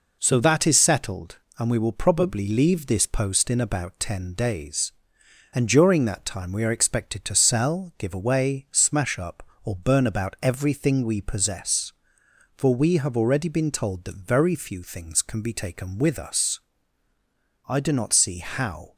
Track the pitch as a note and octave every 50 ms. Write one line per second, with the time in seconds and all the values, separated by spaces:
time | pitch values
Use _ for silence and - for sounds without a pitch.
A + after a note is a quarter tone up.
0 | _ _ _ _ - - C3+ B2 A#2 D#3+ D#3+ D3 - E3+ C#3 - - - D#3 C3
1 | - - F#2+ F2+ E2+ - - _ _ _ _ - A#2 A#2 A#2+ A2+ G#2+ A2+ G#2+ -
2 | - F3+ F3 D#3+ - - - G2+ G2+ G2+ G#2+ A#2+ C#3+ E3+ F#3+ E3 C#3 C3+ A#2 G2
3 | - - - - G#2+ G2 F#2+ - - - B2 A#2+ B2 G2+ - F#2 F2 F2+ _ _
4 | - - G#2 F#2 F2+ F2+ F2 F#2+ A#2+ B2 G#2+ D#2+ D2 D2 - - - - _ _
5 | _ _ _ _ _ _ - - _ _ - C3 A#2+ G#2 G#2+ C#3 E3+ F#3+ F#3 D#3
6 | B2+ G#2+ F2+ - - - - G2 F#2 F2 F#2+ G#2 A2+ A2 A#2 - - - - A#2
7 | - _ - G2+ - - G2+ - - - B2+ A2 A#2+ C#3+ E3 F#3 F#3+ E3+ _ _
8 | - F#2 G2+ F#2+ F#2 A#2+ C3 C3+ C3 C#3 C#3 C3+ - _ - - - - D3 D3
9 | C3+ - - - F2+ E2+ - - - - _ _ - - G2+ F#2 - B2+ C3 C#3
10 | C3 A2+ F2+ G#2 F#2+ F#2+ - _ - C3 B2 C3 C#3+ D3 C3+ - - C#3+ C3+ C3+
11 | B2 A2+ A2 G2+ - - - G#2 F#2 - F#2 F2 - - - - - - _ _
12 | _ _ _ _ _ _ _ _ _ _ _ - C3+ C3 B2 A#2+ D3 E3+ F3+ D#3+
13 | C3 D3+ A#2 A#2+ A2+ A#2 C#3 D3 D#3+ E3+ D3 D#3+ D#3+ D3+ - - - G#2 F#2 F2+
14 | - F#2 E2+ G2+ F#2 F#2+ A#2 C3+ D#3+ F3+ F3 - - - G2+ F2+ F2+ - - F2+
15 | E2 E2 E2+ - - - - A2 G#2+ A#2 A2 - - F#2 - - F#2+ F#2 F#2+ G2+
16 | C#3 E3 C3+ - D2 - - - - - - - _ _ _ _ _ _ _ _
17 | _ _ _ _ _ _ _ _ _ _ _ _ _ - B2 C#3+ C#3 D#3+ D3+ B2+
18 | G#2+ - - - - G#2+ F2 F2+ - - - - C3 G#2+ E2 D#2 - - _